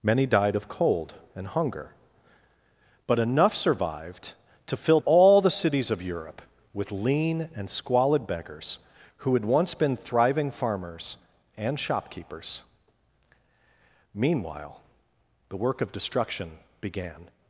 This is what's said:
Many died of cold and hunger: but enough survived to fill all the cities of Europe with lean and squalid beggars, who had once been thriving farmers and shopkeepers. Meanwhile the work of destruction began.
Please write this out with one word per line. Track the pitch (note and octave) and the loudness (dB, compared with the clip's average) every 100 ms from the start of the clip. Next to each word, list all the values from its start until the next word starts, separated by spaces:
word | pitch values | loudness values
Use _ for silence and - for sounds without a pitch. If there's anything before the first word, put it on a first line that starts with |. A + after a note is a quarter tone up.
Many | G#2+ A#2+ | 2 2
died | C3+ G#2 G#2 | 4 4 4
of | G2+ - | 0 -4
cold | - E3+ F2+ D#2 - - | -2 0 0 -4 -14 -18
and | G2 | -14
hunger: | F#2+ D#3+ D#3 D#2+ C#2 _ _ _ _ _ _ _ _ _ _ _ | -6 -4 -4 -6 -14 _ _ _ _ _ _ _ _ _ _ _
but | - A#2 | 0 2
enough | A2+ C3+ G3 | 2 4 2
survived | - F3+ A#2 E2+ D2+ E2 - - - _ _ | 2 0 0 -2 -4 -14 -14 -18 -18 _ _
to | - | -8
fill | B2 - D#3+ | -4 2 4
all | C#3 E3+ F#3+ G3+ | 6 8 10 8
the | F#3+ | 6
cities | - E3 C#3+ A#2 | 2 0 0 0
of | G2 | -4
Europe | F2+ E2+ D#2 - - _ _ | -4 -6 -10 -16 -20 _ _
with | G2 G2 | -6 -4
lean | G2 A2+ C#3+ E3 E3 E3 | -2 0 0 0 -2 -6
and | A#2+ G2 | -8 -6
squalid | - - B2 C3+ D3 G2+ | -8 0 2 4 2 0
beggars, | E2+ E2 D2+ - - _ - - _ | -6 -8 -14 -12 -14 _ -20 -20 _
who | C3+ | 0
had | B2+ | 0
once | G#2+ C#3 F3+ | 4 2 2
been | - D3 B2+ | 0 0 0
thriving | - A#2+ B2 C#3 C#3+ | 0 2 4 2 -4
farmers | - A#2+ G2+ F2 E2+ - - _ _ _ - | -2 -4 -2 -6 -12 -14 -16 _ _ _ -6
and | G#2+ C#3+ | -4 -4
shopkeepers. | - G#2+ - - E2 D#2+ - - - _ _ _ _ _ _ _ _ _ _ _ _ _ _ | -2 -4 -4 -16 -14 -14 -12 -12 -16 _ _ _ _ _ _ _ _ _ _ _ _ _ _
Meanwhile | G2+ C3 D#3+ E2 D2+ D2 - _ _ _ _ _ _ _ | -2 0 0 -2 -10 -14 -18 _ _ _ _ _ _ _
the | F#2+ | -4
work | A#2+ C3 | -2 -2
of | B2 | -4
destruction | G2 - B2+ A2 - E2+ D#2+ _ _ | -4 -4 -2 -2 -6 -10 -12 _ _
began. | G#2 F#2 F2 D#2+ F2+ _ | -8 -6 -8 -12 -20 _